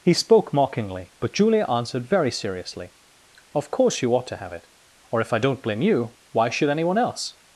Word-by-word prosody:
He 175 - +6
spoke 220 +5 +5
mockingly, 105 -10 -2
but - - -4
Julia 215 +1 +4
answered 120 +1 -3
very 170 -9 +2
seriously: 95 -6 -7 0.6
"Of 145 - -3
course 255 -4 +2
you 125 -2 +2
ought 125 0 -1
to - - -8
have 90 -2 -12
it; 85 -1 -14 0.4
or 115 - +1
if 115 - -6
I 120 - +3
don't 135 +1 0
blame 110 -1 -3
you, 120 0 +1 0.2
why 115 +1 +2
should 145 +6 +1
anyone 165 +7 0
else?" 245 - -1
125 Hz, 200 wpm, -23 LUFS, 115-165 Hz, 0.6 s, He